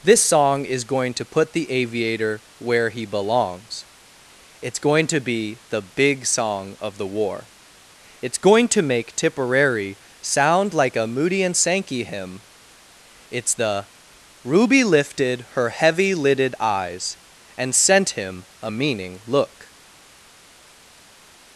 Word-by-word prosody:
This 230 Hz, -, +7 dB
song 140 Hz, -1 st, +3 dB
is 130 Hz, -2 st, -4 dB
going 125 Hz, +1 st, -2 dB
to -, -, -6 dB
put 160 Hz, 0 st, -1 dB
the 165 Hz, -, -3 dB
aviator 115 Hz, -3 st, -2 dB, 0.2 s
where 120 Hz, -1 st, 0 dB
he 115 Hz, 0 st, -9 dB
belongs. 105 Hz, -1 st, -3 dB, 0.7 s
It's -, -, -6 dB
going 150 Hz, +2 st, +3 dB
to 155 Hz, -2 st, 0 dB
be 115 Hz, -2 st, -5 dB
the 110 Hz, -, -3 dB
big 135 Hz, +7 st, 0 dB
song 100 Hz, -4 st, -1 dB
of 105 Hz, -2 st, -9 dB
the -, -, -6 dB
war. 105 Hz, +3 st, -6 dB, 0.7 s
It's 125 Hz, -1 st, -4 dB
going 220 Hz, +6 st, +6 dB
to 210 Hz, -, +4 dB
make 125 Hz, -, -3 dB
'Tipperary' 130 Hz, -9 st, 0 dB, 0.2 s
sound 170 Hz, +8 st, +2 dB
like 135 Hz, -6 st, +1 dB
a 115 Hz, -, 0 dB
Moody 165 Hz, +12 st, -1 dB
and 180 Hz, -1 st, -1 dB
Sankey 170 Hz, -9 st, +1 dB
hymn. 95 Hz, -3 st, -12 dB, 0.9 s
It's 120 Hz, -2 st, 0 dB
the" 105 Hz, -3 st, -3 dB, 0.5 s
Ruby 240 Hz, -, +5 dB
lifted 140 Hz, -, +1 dB
her 125 Hz, -3 st, -1 dB
heavy 170 Hz, +8 st, +2 dB
lidded 135 Hz, -4 st, +1 dB
eyes 90 Hz, -4 st, -3 dB, 0.4 s
and 125 Hz, 0 st, -2 dB
sent 195 Hz, 0 st, +6 dB
him 95 Hz, -1 st, -9 dB, 0.2 s
a 110 Hz, -, -6 dB
meaning 105 Hz, -7 st, -4 dB
look. -, -, -3 dB
125 Hz, 130 wpm, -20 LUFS, 110-155 Hz, 0.9 s, This